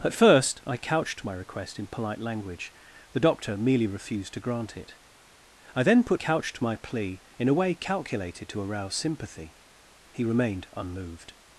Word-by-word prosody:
At - - 0
first 200 - +8
I 130 -3 -3
couched 160 +4 -1
my 100 -5 -5
request 90 0 -9
in - - -8
polite 105 -2 -5
language. 105 -6 -7 0.4
The - - 0
doctor 155 -9 +3
merely 115 +2 +3
refused 100 0 -7
to - - -7
grant 120 -3 -5
it. - - -14 0.8
I 130 - +3
then 235 - +8
put 185 -5 +1
couched 160 -3 -1
my 115 -3 0
plea 95 -6 -6 0.2
in 125 - +2
a 140 - +6
way 185 +1 +3
calculated 165 - -5
to 105 - -5
arouse 100 -1 -5
sympathy. 110 - -5 0.6
He 125 - -3
remained 115 -5 0
unmoved. 90 -3 -10
115 Hz, 165 wpm, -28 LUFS, 95-135 Hz, 0.8 s, first